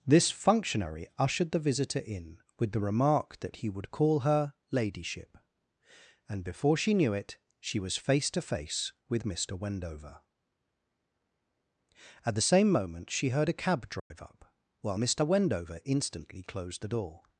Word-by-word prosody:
This 160 +4 +8
functionary 105 - +1
ushered 135 +6 +1
the 175 - +2
visitor 140 -2 0
in 85 -6 -11 0.2
with 115 -3 -1
the 115 - -1
remark 125 +9 +2
that - - -8
he 110 - -4
would 100 -1 -9
call 155 -1 +3
her 150 0 +2 0.2
ladyship, 105 -9 -4 0.9
and 100 -3 -7
before 140 - +2
she 215 +6 +3
knew 160 - +4
it 100 0 -6 0.2
she - - -3
was 95 -2 -2
face 140 +1 +2
to 180 - -2
face 75 - -3 0.2
with 115 -2 -2
Mister 95 0 -3
Wendover. 90 -7 -8 2.0
At 115 - 0
the 110 - -1
same 190 - +7
moment 85 - -1
she 140 - +1
heard 150 +4 +1
a 170 - -1
cab 150 - 0
drive - - -11
up, - - -23 0.3
while - - -3
Mister 125 +7 +2
Wendover 150 - +1
instantly 125 - -3
closed 90 0 -9
the 110 - -8
door. 95 -9 -5
115 Hz, 155 wpm, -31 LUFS, 95-150 Hz, 2.0 s, This